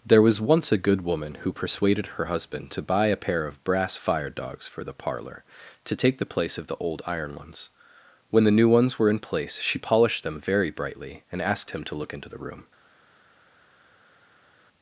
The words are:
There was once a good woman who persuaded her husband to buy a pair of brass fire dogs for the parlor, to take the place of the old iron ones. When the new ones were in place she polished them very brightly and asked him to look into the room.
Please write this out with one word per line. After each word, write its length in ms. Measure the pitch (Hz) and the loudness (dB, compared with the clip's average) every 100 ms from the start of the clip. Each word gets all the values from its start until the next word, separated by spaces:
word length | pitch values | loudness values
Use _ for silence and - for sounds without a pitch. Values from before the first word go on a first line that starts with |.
There 180 | - 110 | 8 8
was 200 | 110 107 | 8 4
once 300 | 110 160 - | 2 2 4
a 60 | 101 | 2
good 260 | 98 98 | 2 2
woman 340 | 87 80 76 76 | 0 -4 -4 -6
who 120 | 95 | -6
persuaded 540 | - 90 - 101 101 - | -4 -4 2 2 2 -2
her 180 | - | -6
husband 460 | 85 87 - 73 69 | -4 -4 -4 -10 -8
to 100 | - | -8
buy 260 | 76 95 107 | -2 2 2
a 100 | 98 | 0
pair 260 | - 85 | 0 -2
of 200 | 76 71 | -4 -6
brass 340 | - 92 92 - | -2 0 0 -2
fire 340 | - 80 71 | -2 -2 -4
dogs 360 | 67 64 69 - | -8 -10 -8 -10
for 160 | - | -10
the 120 | 73 | -12
parlor, 480 | 69 - 62 60 - _ - - - | -8 -6 -6 -10 -16 _ -20 -20 -12
to 100 | - | -6
take 220 | 104 135 131 | 2 2 2
the 80 | |
place 320 | - - 85 - | -4 -2 -2 -4
of 80 | 78 | -6
the 80 | |
old 280 | - 85 78 | -6 -4 -4
iron 300 | - 85 73 | -6 -6 -6
ones. 340 | 73 76 80 - _ _ - - _ _ | -10 -12 -12 -12 _ _ -20 -20 _ _
When 120 | 110 | 4
the 80 | 107 | 6
new 160 | 104 117 | 6 6
ones 300 | 117 127 - | 6 4 2
were 140 | 107 | 2
in 80 | 107 | 2
place 400 | - 85 - - | -2 -4 -4 -4
she 180 | - - | -4 -4
polished 460 | - 113 117 - | 2 4 4 2
them 180 | 80 78 | -6 -6
very 300 | - 98 85 | -2 0 0
brightly 520 | 78 69 - 67 73 _ | -4 -8 -8 -14 -14 _
and 80 | 90 | -4
asked 300 | 92 - - | -2 -2 -4
him 120 | 82 | -8
to 120 | 76 | -8
look 180 | 76 76 | -8 -8
into 160 | 71 - | -12 -12
the 100 | - | -12
room. 260 | 67 - - _ _ _ _ _ _ _ _ _ _ _ _ _ _ _ _ _ _ _ _ _ | -12 -14 -18 _ _ _ _ _ _ _ _ _ _ _ _ _ _ _ _ _ _ _ _ _